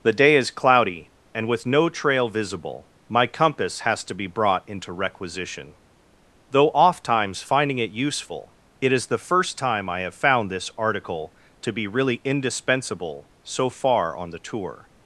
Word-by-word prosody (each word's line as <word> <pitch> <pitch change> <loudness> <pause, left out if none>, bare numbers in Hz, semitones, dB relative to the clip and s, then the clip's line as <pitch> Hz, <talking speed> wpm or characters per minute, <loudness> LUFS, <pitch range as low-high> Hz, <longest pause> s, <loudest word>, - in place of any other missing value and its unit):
The 115 - +4
day 145 +2 +8
is 130 -5 +4
cloudy, 120 - +3 0.2
and 110 0 -3
with 120 +1 -2
no 150 +6 +4
trail 140 -7 +1
visible, 105 -6 -7 0.2
my 120 +3 +3
compass 155 +5 0
has - - 0
to - - -9
be 100 - -6
brought 90 - 0
into 95 -3 -11
requisition; 95 -1 -7 0.7
though 140 +3 +5
oft 180 +2 +5
times 105 -6 0
finding 140 -1 +2
it 115 -2 -2
useful, 135 +6 -5 0.2
it 130 -1 +3
is 130 -4 +2
the - - -3
first 180 +1 +1
time 105 -9 -1
I 90 - -4
have 90 -1 -6
found 120 -6 +3
this 95 -1 -6
article 105 -8 -4 0.3
to - - -3
be 115 -2 -4
really 125 +3 0
indispensable 130 - -2
so 130 -1 -2
far 125 -10 0
on 90 -1 -10
the 85 - -12
tour. - - -10
115 Hz, 165 wpm, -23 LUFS, 95-135 Hz, 0.7 s, day